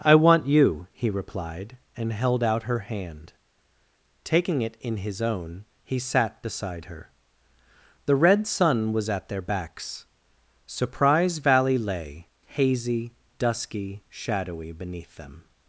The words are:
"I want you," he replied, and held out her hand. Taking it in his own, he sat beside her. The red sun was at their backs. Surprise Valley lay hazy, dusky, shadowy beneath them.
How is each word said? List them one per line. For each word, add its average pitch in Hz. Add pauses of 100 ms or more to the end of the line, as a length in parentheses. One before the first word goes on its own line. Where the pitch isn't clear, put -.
"I 156
want 156
you," 113
he -
replied, 95 (180)
and 113
held 123
out 113
her 120
hand. 87 (920)
Taking 165
it 113
in 113
his 98
own, 95 (180)
he 127
sat 123
beside 90
her. 80 (960)
The 143
red 190
sun 117
was 110
at 98
their 98
backs. - (600)
Surprise 156
Valley 131
lay 85 (180)
hazy, 120 (240)
dusky, 101
shadowy 87
beneath 87
them. 76 (240)